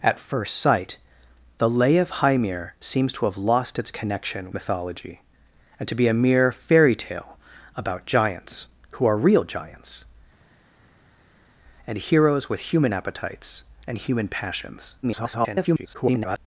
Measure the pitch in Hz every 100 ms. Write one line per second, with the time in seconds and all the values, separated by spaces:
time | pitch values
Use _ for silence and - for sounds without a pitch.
0 | 135 - - 135 104 - 151 107 90 -
1 | _ _ _ _ - _ 117 120 127 170
2 | 175 - 139 135 107 90 87 _ - 135
3 | 131 - 110 95 101 120 123 - 110 -
4 | 107 101 - 98 92 95 - 92 90 87
5 | 92 - _ _ _ _ _ _ 110 117
6 | 120 113 127 127 127 - - 160 147 107
7 | - 85 - - - - - - 95 92
8 | - 127 107 90 - - - _ - -
9 | 120 107 151 196 87 - 78 - - -
10 | - - - _ _ _ _ _ _ _
11 | _ _ _ _ _ _ - - - 107
12 | - 160 151 143 - 107 - 165 135 95
13 | 95 - 95 - - - - - - 117
14 | - 120 101 - 95 - - - - -
15 | 240 208 226 - 226 202 175 160 - -
16 | 131 127 95 - _